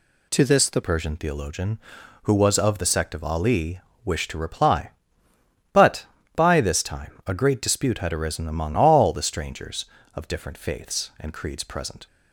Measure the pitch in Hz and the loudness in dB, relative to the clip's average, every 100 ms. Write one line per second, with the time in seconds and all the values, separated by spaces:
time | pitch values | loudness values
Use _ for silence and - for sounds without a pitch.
0 | _ _ _ - 135 139 - - - 82 | _ _ _ 0 4 4 4 -2 -2 -2
1 | 80 76 80 71 73 76 95 110 - - | -2 -6 -6 -6 -8 -6 -6 -6 -10 -20
2 | - _ - 104 101 101 104 101 90 95 | -20 _ 0 4 6 4 2 0 -2 0
3 | 85 78 78 82 107 104 80 90 _ _ | -2 -6 -4 0 2 0 -2 -10 _ _
4 | 95 80 - 80 82 - 151 92 90 _ | -4 -4 -4 -6 -8 0 2 2 -2 _
5 | _ _ _ _ _ _ _ 190 196 - | _ _ _ _ _ _ _ 6 6 4
6 | - _ _ - 165 170 101 78 - 71 | -18 _ _ 0 4 4 2 0 -4 -10
7 | 73 - - 92 139 131 - - 135 - | -14 -12 -8 0 0 0 -4 -2 -2 -2
8 | 87 80 80 - 80 80 76 80 147 156 | -2 -2 -4 -4 -4 -4 -2 2 4 6
9 | 95 76 - - 71 - - - - _ | 4 0 -6 -6 -10 -10 -12 -12 -14 _
10 | _ - - 85 - - - 73 - - | _ -14 -8 -8 -8 -10 -8 -8 -8 -8
11 | - - 78 - 78 69 - 73 65 - | -8 -12 -12 -8 -10 -8 -10 -10 -10 -12
12 | - _ _ | -20 _ _